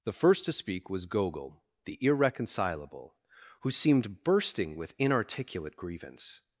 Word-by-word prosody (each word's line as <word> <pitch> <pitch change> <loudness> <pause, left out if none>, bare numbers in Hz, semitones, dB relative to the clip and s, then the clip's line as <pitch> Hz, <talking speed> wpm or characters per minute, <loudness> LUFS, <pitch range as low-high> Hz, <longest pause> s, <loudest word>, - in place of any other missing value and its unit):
The - - -4
first 180 +3 +5
to 165 - -1
speak 95 - -3
was 95 -2 -4
Gogol, 90 -8 -4 0.2
the - - -11
irreconcilable, 120 - 0 0.4
who 130 - -1
seemed 130 - +3
bursting 185 - +2
with 80 0 -10
inarticulate 130 - -1
grievance. 85 -1 -10
110 Hz, 125 wpm, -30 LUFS, 90-135 Hz, 0.4 s, first